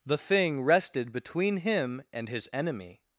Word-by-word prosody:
The 150 +2 0
thing 170 -6 +2
rested 140 -6 +3
between 175 - -1
him 175 - -1
and 115 -1 -7
his 115 -2 -3
enemy. 130 - -5
140 Hz, 150 wpm, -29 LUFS, 125-180 Hz, -, rested